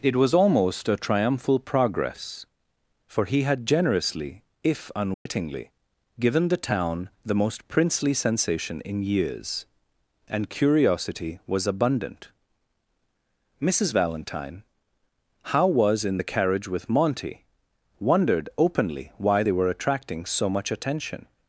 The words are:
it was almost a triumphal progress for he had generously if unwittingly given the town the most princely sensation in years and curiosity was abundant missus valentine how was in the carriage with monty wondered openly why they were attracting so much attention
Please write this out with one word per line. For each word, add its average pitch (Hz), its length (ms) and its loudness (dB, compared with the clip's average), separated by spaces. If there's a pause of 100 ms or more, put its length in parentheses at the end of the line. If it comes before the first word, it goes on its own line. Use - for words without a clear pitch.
it 131 140 2
was 127 180 4
almost 151 560 4
a 104 80 2
triumphal 127 640 0
progress 98 880 -2 (580)
for - 200 -2
he 135 180 0
had 131 240 -2
generously 98 760 0 (220)
if - 320 -2
unwittingly 90 760 -6 (500)
given 127 280 2
the 170 100 2
town 90 520 -2 (140)
the 107 120 -2
most 104 320 0
princely 160 480 0
sensation 90 680 -2
in 101 220 -4
years 82 640 -2 (600)
and 107 220 -4
curiosity 95 960 0
was 95 220 -2
abundant 107 600 -2 (1300)
missus 175 320 0
valentine 82 760 -4 (800)
how 160 240 2
was 110 380 4
in 95 140 0
the 92 80 -2
carriage 98 440 0
with 90 220 -4
monty 135 540 -2 (540)
wondered 110 600 2
openly 90 580 0
why 101 260 2
they 107 120 2
were 92 180 2
attracting 92 560 -4
so 101 240 -2
much 98 220 -2
attention - 540 -6 (220)